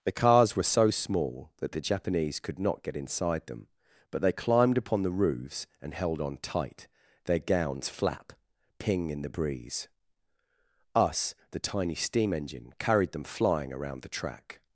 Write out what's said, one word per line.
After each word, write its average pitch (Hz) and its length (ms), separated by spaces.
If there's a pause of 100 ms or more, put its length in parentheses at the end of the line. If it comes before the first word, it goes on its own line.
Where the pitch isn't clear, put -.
The 98 80
cars 120 440
were 92 80
so 113 260
small 76 680
that - 160
the 80 80
Japanese 85 580
could - 180
not 95 240
get 73 160
inside 80 480
them, 57 220 (420)
but 78 140
they 92 80
climbed 120 460
upon 107 260
the 92 80
roofs 73 560 (120)
and 76 140
held 80 260
on 71 180
tight, - 500 (380)
their 85 140
gowns 78 480
flap - 460 (460)
ping 87 320
in 73 100
the 71 80
breeze 65 580 (1080)
us - 400 (160)
the - 80
tiny 90 340
steam 107 400
engine 73 460
carried 104 320
them 76 120
flying 78 480
around 67 300
the - 80
track. - 520 (140)